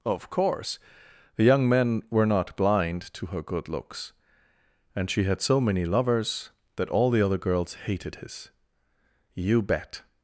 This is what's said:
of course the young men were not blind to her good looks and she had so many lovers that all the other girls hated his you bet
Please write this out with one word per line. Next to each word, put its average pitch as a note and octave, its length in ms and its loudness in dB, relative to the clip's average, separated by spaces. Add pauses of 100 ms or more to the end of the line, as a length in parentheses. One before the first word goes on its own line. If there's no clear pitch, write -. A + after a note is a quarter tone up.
of G2 240 -4
course - 500 -2 (560)
the - 80 2
young B2+ 260 6
men A#2+ 400 2
were A2 160 4
not G#2 320 0
blind F2+ 560 0
to - 140 -8
her E2 140 -6
good E2 280 -6
looks - 440 -8 (840)
and F#2+ 140 -2
she G#2 140 0
had F#2+ 180 0
so C3+ 200 2
many F#2+ 240 2
lovers A#2 640 -2 (260)
that - 140 -4
all A#2+ 220 2
the A2+ 100 4
other G2 160 2
girls F2+ 360 -2 (120)
hated - 300 -4
his - 340 -16 (840)
you G#2 280 2
bet - 400 -4 (220)